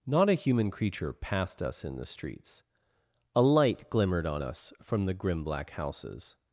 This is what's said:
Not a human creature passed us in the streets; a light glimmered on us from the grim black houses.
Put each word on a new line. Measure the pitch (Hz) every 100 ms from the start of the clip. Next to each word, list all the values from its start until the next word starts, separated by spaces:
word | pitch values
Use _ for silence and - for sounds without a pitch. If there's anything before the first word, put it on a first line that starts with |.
Not | - 147 202
a |
human | 185 135 120 104
creature | - 107 - 73
passed | - - 98 90 -
us | 69 -
in | 76
the | 65
streets; | - - 73 - - - _ _ _ _ _ _ _
a | 120
light | 127 151 135 - -
glimmered | 113 98 90
on | 80 73
us | 65 - - -
from | - 110
the | 95
grim | 92 98 85
black | 78 73 -
houses. | - 73 - - 52 - - _